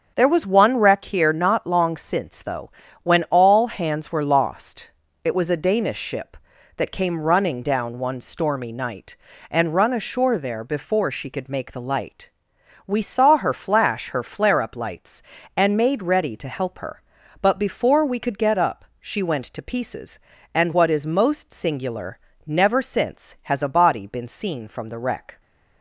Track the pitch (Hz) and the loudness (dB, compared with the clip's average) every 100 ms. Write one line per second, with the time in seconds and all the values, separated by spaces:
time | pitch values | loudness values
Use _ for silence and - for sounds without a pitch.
0 | _ - 262 330 202 196 214 262 208 196 | _ 2 4 4 4 6 6 6 6 6
1 | - 190 156 156 180 220 - 175 165 160 | 0 2 2 4 2 0 2 2 2 0
2 | - 160 85 - - 85 - _ - _ | -2 -4 -4 -6 -6 -8 -10 _ -20 _
3 | 170 175 160 175 190 208 233 - 165 151 | 0 2 4 4 6 6 2 -2 -2 -2
4 | 151 160 143 143 120 - - - - _ | -4 -4 2 2 2 -2 -6 -6 -14 _
5 | _ _ 165 170 170 170 175 226 180 107 | _ _ -2 0 0 0 0 0 -2 -4
6 | - 117 - - _ _ _ - - - | -6 -8 -10 -18 _ _ _ -8 -6 -2
7 | 185 165 156 180 196 123 123 135 120 120 | -4 -2 2 2 2 -4 -2 -2 -2 -4
8 | 127 131 - - 156 139 120 117 123 104 | -6 -6 -8 -2 -2 -2 -6 -6 -8 -8
9 | - - - - - 165 170 170 226 247 | -14 -16 -20 -20 -4 0 2 2 2 0
10 | - - 254 214 135 110 117 147 - 214 | -4 0 0 0 -4 -8 -6 -6 -2 -2
11 | 170 - 135 143 131 135 123 127 123 135 | -2 -4 -8 -10 -6 -6 -6 -10 -4 -4
12 | 92 _ - _ _ _ _ - - 208 | -4 _ -20 _ _ _ _ -20 -4 -2
13 | 208 - 269 302 185 - - 214 170 110 | 0 4 6 6 2 -4 0 2 2 -2
14 | - 127 117 - 208 160 113 120 113 87 | -4 -6 -6 0 2 2 -2 -6 -8 -8
15 | - - - - - - 202 208 240 269 | -6 -6 -8 -20 -8 0 2 2 0 0
16 | 180 185 156 107 131 - 185 - - - | 0 0 0 -8 -12 -4 -6 -4 -12 -12
17 | _ _ _ - 196 185 202 - 240 294 | _ _ _ 0 0 2 -4 0 2 2
18 | 302 247 247 202 214 208 147 - - _ | 2 -2 -4 -2 0 2 0 -2 -18 _
19 | - 208 180 147 120 - - 247 233 - | -8 -4 -2 -2 -4 -10 -6 -4 -4 -6
20 | - - _ _ _ 160 170 165 165 151 | -8 -10 _ _ _ -2 2 4 4 2
21 | 147 170 247 302 - - 175 143 127 113 | 0 2 2 0 -4 -2 -2 -2 -6 -6
22 | 92 - _ _ - 156 202 247 - 226 | -10 -12 _ _ -4 2 2 2 0 -2
23 | 113 - - - - 139 143 170 175 123 | -2 -6 -10 -10 -4 -2 0 4 4 2
24 | 98 127 120 - 208 135 107 - 113 117 | -8 -8 -4 -2 -2 -6 -8 -10 -10 -6
25 | 127 98 - - _ _ _ _ | -4 -4 -8 -20 _ _ _ _